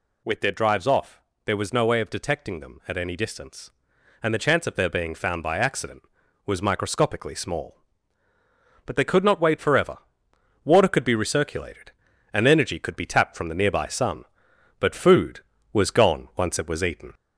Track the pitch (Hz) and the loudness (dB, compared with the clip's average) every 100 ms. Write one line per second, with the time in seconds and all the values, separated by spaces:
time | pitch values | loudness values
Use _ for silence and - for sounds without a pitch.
0 | _ _ - 107 101 98 110 104 87 123 | _ _ -6 -2 -2 2 2 2 2 0
1 | - _ _ _ - 104 101 123 113 117 | 0 _ _ _ -4 -2 0 0 2 2
2 | 107 104 - 147 - 85 76 - - 90 | -2 -6 -4 -6 -6 -10 -12 -16 -8 -6
3 | 87 85 110 - 69 - - _ _ _ | -6 -6 -8 -8 -18 -18 -20 _ _ _
4 | _ _ 113 110 - 165 127 - 92 90 | _ _ -4 -2 2 0 0 -2 -2 -2
5 | 82 80 92 87 80 82 127 - - 65 | -4 -6 -6 -4 -4 -2 -2 -4 -12 -16
6 | _ _ _ _ - 95 101 92 101 - | _ _ _ _ -6 -2 -2 -2 -4 0
7 | 151 82 73 69 - 85 64 _ _ _ | 0 -2 -12 -10 -8 -8 -8 _ _ _
8 | _ _ _ _ _ _ _ _ - 123 | _ _ _ _ _ _ _ _ -6 -2
9 | 135 185 202 170 160 160 - 131 90 67 | 2 2 2 4 2 2 2 2 0 -10
10 | _ _ _ _ _ _ 135 180 190 160 | _ _ _ _ _ _ 4 6 6 0
11 | 127 113 104 143 143 - 67 - - _ | 0 0 0 -2 -2 -6 -12 -18 -20 _
12 | _ _ _ 104 120 160 117 82 - 90 | _ _ _ 2 4 4 2 -4 -8 -8
13 | 87 131 107 - 85 82 101 82 73 - | 0 0 0 -4 -8 0 0 0 -4 -2
14 | 117 73 - _ _ _ _ _ - - | -2 -2 -12 _ _ _ _ _ -4 0
15 | 175 180 71 - _ _ _ 110 92 - | 4 4 4 -10 _ _ _ 0 2 4
16 | 104 71 62 - 87 - 82 80 90 78 | 4 2 -6 -4 -4 -4 -6 -4 -4 -4
17 | 60 - _ | -16 -20 _